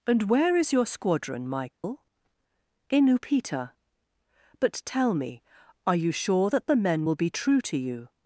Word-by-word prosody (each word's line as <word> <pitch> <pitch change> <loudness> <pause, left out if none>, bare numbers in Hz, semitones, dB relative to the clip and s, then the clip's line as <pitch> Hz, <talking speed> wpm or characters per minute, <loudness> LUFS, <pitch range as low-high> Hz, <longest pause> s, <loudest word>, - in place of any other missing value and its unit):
And 230 -3 +2
where 335 +8 +4
is 320 -4 +1
your 250 -3 +3
squadron, 150 -11 -3
Michael?" 135 - -7 0.9
"In 280 0 +5
Upita." 245 - 0 0.9
"But - - 0
tell 255 -3 0
me, 125 -6 -6 0.4
are 185 - +3
you 170 -1 0
sure 190 +3 +1
that 270 +5 -1
the 300 - +3
men 170 -8 +1
will 160 0 +1
be 170 +2 -1
true 275 -1 +2
to 160 - -4
you?" 125 -3 -6
195 Hz, 160 wpm, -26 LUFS, -, 0.9 s, In